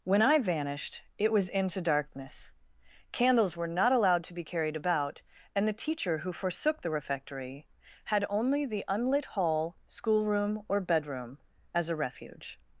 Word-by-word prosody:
When 200 +4 +4
I 300 +6 +7
vanished, 150 - -2 0.2
it 215 +2 +3
was 200 -4 +4
into 190 -1 -1
darkness; 150 -5 -2 0.6
candles 235 -8 +4
were 170 0 -3
not 190 +9 +3
allowed 185 -8 +4
to 175 - -11
be 170 0 -6
carried 160 -2 -2
about, 155 -3 -1 0.3
and 205 +1 +2
the 215 -1 -1
teacher 235 - -1
who 180 +4 -5
forsook 200 - +1
the 170 - -2
refectory, 140 -2 -5 0.4
had 205 -1 +1
only 255 +8 +1
the 215 -6 -3
unlit 255 +8 +1
hall, 165 -3 -1
schoolroom, 210 -1 0
or 200 +1 +1
bedroom, 145 -8 -2 0.4
as 170 -1 +2
a - - 0
refuge. 150 -5 -7
180 Hz, 155 wpm, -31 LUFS, 155-215 Hz, 0.6 s, I